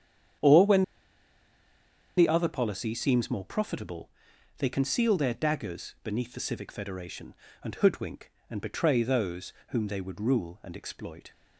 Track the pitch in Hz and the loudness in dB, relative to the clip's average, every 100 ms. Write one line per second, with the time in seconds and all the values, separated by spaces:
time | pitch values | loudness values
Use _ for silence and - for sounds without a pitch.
0 | _ _ _ _ 147 151 202 196 190 _ | _ _ _ _ 8 8 8 4 2 _
1 | _ _ _ _ _ _ _ _ _ _ | _ _ _ _ _ _ _ _ _ _
2 | _ - 165 165 165 - 113 98 110 117 | _ 2 4 4 0 0 -2 -2 -6 -2
3 | - 123 - 107 95 - 208 - 101 82 | 2 2 2 -4 -4 -4 -4 -6 -6 -8
4 | - _ _ _ _ - 131 - 135 - | -10 _ _ _ _ -4 -2 0 0 2
5 | 233 185 135 117 151 151 104 87 - - | 2 2 0 0 -2 -2 -4 -8 -12 -10
6 | 110 107 120 - - 113 104 - 101 92 | -4 -4 -4 -8 -6 -6 -6 -8 -8 -8
7 | 87 - 92 - - - 113 - 196 - | -8 -12 -14 -18 -20 -12 -10 2 2 2
8 | 87 69 - _ _ 107 - - 165 127 | -8 -8 -18 _ _ -8 -6 0 2 2
9 | 117 131 95 87 - - _ 123 104 101 | 2 0 0 -4 -12 -18 _ -4 -2 -4
10 | 92 90 110 127 85 95 92 87 - - | -6 -4 0 0 -2 -12 -12 -12 -12 -10
11 | 92 80 - _ _ | -12 -12 -18 _ _